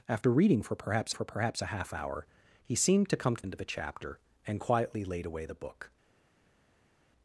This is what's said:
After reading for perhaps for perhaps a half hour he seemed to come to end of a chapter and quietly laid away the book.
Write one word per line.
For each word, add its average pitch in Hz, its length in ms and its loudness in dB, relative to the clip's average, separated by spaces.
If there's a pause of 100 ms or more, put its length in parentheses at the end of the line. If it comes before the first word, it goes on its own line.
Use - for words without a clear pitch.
After 123 240 2
reading 139 320 6
for - 120 -4
perhaps 107 380 -2
for - 120 -4
perhaps 107 360 -2
a 95 60 -2
half 95 260 -6
hour 71 340 -6 (360)
he 123 120 -4
seemed 190 340 4
to - 80 2
come 123 180 0
to - 100 -8
end 95 140 -8
of - 80 -14
a - 20 -6
chapter - 540 -8 (280)
and 104 140 -2
quietly 117 460 2
laid 87 200 -4
away 80 200 -6
the 78 100 -10
book. - 360 -14 (1300)